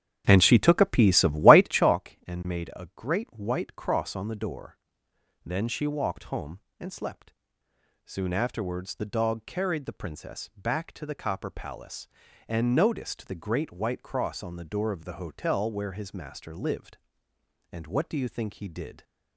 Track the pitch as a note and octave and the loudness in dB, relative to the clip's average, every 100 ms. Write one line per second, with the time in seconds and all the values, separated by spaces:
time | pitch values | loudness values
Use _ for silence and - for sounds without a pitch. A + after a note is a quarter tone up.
0 | _ _ - F#2+ - A2+ - E3+ - - | _ _ 8 8 10 8 8 6 4 6
1 | G#2 F2+ F2 D2+ F#2 D#3+ G3 - D3+ F2 | 6 6 2 6 10 10 8 2 4 2
2 | - - - F2 F2 F2 E2+ - F2+ - | -4 -18 -10 -6 -4 -4 -6 -10 -16 -12
3 | A#2 F3+ A3+ A2+ G#2 C#3 F#3 - - B2 | -4 -4 -6 -10 -4 -4 -4 -8 -2 -2
4 | E2 G2 G#2 A2 G2+ B1+ - _ _ _ | -2 -6 -6 -6 -6 -8 -14 _ _ _
5 | _ _ _ _ - F2+ A2+ - D3 D3+ | _ _ _ _ -6 -4 -2 -2 -4 -2
6 | A2 - - B2+ D2+ F2+ _ _ F#3 - | -4 -4 -8 -8 -8 -12 _ _ -12 -8
7 | D#4 F#2 - _ _ _ _ _ _ _ | -10 -10 -20 _ _ _ _ _ _ _
8 | _ - F#2 F#2 B2 - F#2 F2+ F#2 - | _ -6 -2 -2 -2 -4 -4 -6 -8 -10
9 | G#2 A2+ A2+ A2+ - - F#3+ D#3+ C#3+ - | -6 -2 -2 -2 -8 -6 -4 -4 -8 -10
10 | F2+ D2+ - - - G#2 A#2 C#3+ E3 - | -10 -10 -12 -14 -16 -8 -4 -4 -6 -12
11 | D3 D3 A2 F#2+ G2+ - D2+ A#1 G1+ - | -10 -6 -4 -4 -6 -8 -10 -10 -12 -16
12 | - _ - - - A2+ A#2+ B2+ G#3+ G2+ | -18 _ -20 -20 -4 0 2 2 2 0
13 | - - - F2 G#2 B2 D#3+ F2+ A2 B2+ | -10 -14 -10 -10 -4 -4 -4 -4 -4 -4
14 | - C3 F#2+ - F2+ F2 D#2+ G#2 A2 F2+ | -6 -4 -4 -6 -10 -10 -6 -4 -2 -4
15 | E2+ E2 E2+ - E3+ A#2 A2 G2+ G#2 F#2 | -8 -10 -10 -6 -4 -2 -2 -4 -6 -6
16 | G2 F#2+ C#2+ - - E2 D3 G2+ - - | -10 -10 -12 -14 -14 -6 -4 -4 -8 -20
17 | _ _ _ _ _ _ _ E2+ D#2 G#2 | _ _ _ _ _ _ _ -14 -6 -6
18 | E3 D3+ B2+ - G#2+ - G2 E2+ C#2 - | -4 -6 -6 -4 -8 -6 -10 -8 -10 -14
19 | _ _ _ | _ _ _